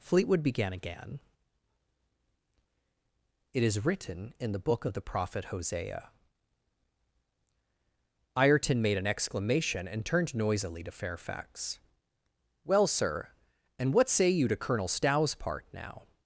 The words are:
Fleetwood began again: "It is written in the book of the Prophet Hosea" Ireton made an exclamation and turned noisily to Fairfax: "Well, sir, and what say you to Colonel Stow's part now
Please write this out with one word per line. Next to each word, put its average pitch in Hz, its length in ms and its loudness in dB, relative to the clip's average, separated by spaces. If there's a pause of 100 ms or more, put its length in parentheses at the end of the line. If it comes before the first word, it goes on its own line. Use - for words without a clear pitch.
Fleetwood 180 420 2
began 113 300 0
again: 92 480 -10 (2250)
"It 123 100 2
is 107 220 0
written 120 540 -4
in 117 120 -4
the 98 140 -4
book - 180 0
of 107 100 -2
the 101 80 -4
Prophet 92 440 -4
Hosea" 87 640 -6 (2250)
Ireton 139 440 4
made 104 160 4
an 95 100 -2
exclamation 104 800 -2
and 110 180 -6
turned 165 300 0
noisily 101 480 0
to 87 80 -8
Fairfax: - 880 -8 (880)
"Well, 190 220 6
sir, 85 420 -2 (480)
and 131 160 0
what 160 160 4
say 180 200 4
you 165 180 4
to 104 100 2
Colonel 107 320 -2
Stow's 147 460 0
part 76 360 -6
now - 300 -12 (240)